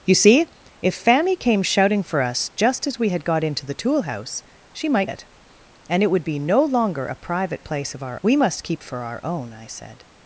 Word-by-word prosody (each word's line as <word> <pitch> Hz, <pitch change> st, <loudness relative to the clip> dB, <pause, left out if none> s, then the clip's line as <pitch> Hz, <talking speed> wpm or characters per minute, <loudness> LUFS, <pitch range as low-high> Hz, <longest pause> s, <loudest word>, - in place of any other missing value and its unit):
"You 185 Hz, -, +6 dB
see, 235 Hz, -, +8 dB, 0.3 s
if 185 Hz, -, +1 dB
Fanny 305 Hz, +11 st, +4 dB
came 235 Hz, -, +2 dB
shouting 200 Hz, +2 st, +3 dB
for 155 Hz, -4 st, -1 dB
us 125 Hz, -1 st, -1 dB
just 245 Hz, +7 st, +1 dB
as 275 Hz, -, -4 dB
we 230 Hz, -3 st, +1 dB
had 175 Hz, -2 st, -3 dB
got 160 Hz, -2 st, 0 dB
into 150 Hz, -3 st, -3 dB
the 140 Hz, -, -6 dB
tool 270 Hz, -, 0 dB
house, -, -, -7 dB, 0.3 s
she 315 Hz, -, -5 dB
might 200 Hz, -8 st, +1 dB
it, -, -, -10 dB, 0.6 s
and 180 Hz, +3 st, +2 dB
it 205 Hz, -, +3 dB
would 185 Hz, -4 st, +1 dB
be 150 Hz, -3 st, -4 dB
no 185 Hz, -, +3 dB
longer 225 Hz, -, 0 dB
a -, -, -6 dB
private 180 Hz, +1 st, -5 dB
place 140 Hz, -3 st, -5 dB
of 140 Hz, -, -13 dB
our; 125 Hz, -2 st, -9 dB
we 220 Hz, +9 st, +4 dB
must 265 Hz, -, +1 dB
keep 165 Hz, -2 st, -6 dB
for 125 Hz, -2 st, -9 dB
our 120 Hz, 0 st, -9 dB
own," 145 Hz, -9 st, -6 dB
I 110 Hz, 0 st, -18 dB
said. -, -, -14 dB
185 Hz, 230 wpm, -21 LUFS, 145-235 Hz, 0.6 s, see